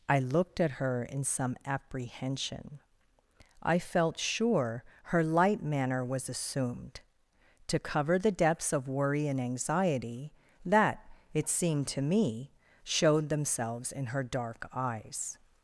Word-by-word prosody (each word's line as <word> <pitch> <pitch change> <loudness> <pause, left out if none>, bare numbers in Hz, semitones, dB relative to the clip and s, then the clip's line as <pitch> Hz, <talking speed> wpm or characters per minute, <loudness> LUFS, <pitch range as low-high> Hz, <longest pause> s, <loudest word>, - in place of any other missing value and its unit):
I 140 0 +6
looked 170 +8 0
at 165 -4 +3
her 130 -2 -2
in 140 +3 -5
some 130 -2 0
apprehension. 135 +1 -6 0.8
I 165 +2 +4
felt 165 -2 0
sure 130 - +1 0.2
her 170 -2 +2
light 180 +6 +4
manner 130 -3 -1
was 130 0 -4
assumed, 125 0 -4 0.7
to - - +1
cover 155 +5 +1
the 215 +3 +3
depths 165 -4 +2
of 140 -3 -1
worry 140 +2 0
and 135 -2 -1
anxiety 130 0 -1 0.3
that, 210 +1 +5 0.3
it 155 -1 0
seemed 150 -7 +2
to 135 - -2
me, 140 - +1 0.3
showed 155 -2 +4
themselves 125 -5 -1
in 135 -1 -6
her 135 +3 -2
dark 120 -2 -6
eyes. 125 -4 -4
140 Hz, 130 wpm, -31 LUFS, 130-160 Hz, 0.8 s, I